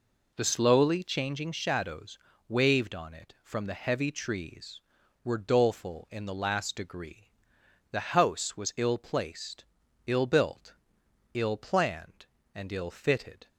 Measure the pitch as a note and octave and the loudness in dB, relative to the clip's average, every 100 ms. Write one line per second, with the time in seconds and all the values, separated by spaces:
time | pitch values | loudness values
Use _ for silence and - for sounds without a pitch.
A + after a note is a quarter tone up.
0 | _ _ _ - A2+ - A#2 B2+ D3 F3 | _ _ _ -4 -4 2 6 8 6 2
1 | F3+ - C3+ C#3+ D#3 D#3 - C3 F2 D#2 | -4 -6 -4 -6 -6 -6 -2 -2 -2 -8
2 | - - _ _ _ A#2 C3+ C3+ G#2 F2+ | -14 -20 _ _ _ 4 6 4 2 -8
3 | D#2+ D#2+ - _ _ A2+ G2+ F#2 - B2 | -12 -16 -20 _ _ -6 -6 -6 -2 -2
4 | C#3+ - - G2+ E2 - - - _ _ | -2 -4 -6 -6 -6 -14 -18 -20 _ _
5 | _ _ A#2+ A2+ G2 B2 A#2 - F#2 D#2+ | _ _ -6 -6 2 6 6 2 -12 -12
6 | - G#2+ G2+ F#2+ G2 G2+ - - F#2+ F2 | -12 -10 -8 -2 0 0 -2 -8 -10 -10
7 | D#2+ - _ _ _ _ _ _ _ G#2 | -12 -14 _ _ _ _ _ _ _ -8
8 | - E3+ C#3+ D#2+ - - G2+ - A#2+ A#2+ | 0 4 4 2 -8 -6 -6 -2 -2 -2
9 | - C#3 E2 - - - _ _ _ _ | -2 -4 -4 -10 -14 -14 _ _ _ _
10 | - B2+ B2+ D#3 F#2+ - - _ _ _ | -2 0 4 4 4 -2 -20 _ _ _
11 | _ _ _ A#2+ A2+ G#2+ - F#3 D3 D#2+ | _ _ _ -2 -2 -2 0 2 2 -2
12 | E2+ _ - _ _ G#2 F#2+ F#2+ F2 - | -14 _ -20 _ _ -12 -6 -6 -6 -2
13 | - C3 - - - | 0 0 -2 -20 -20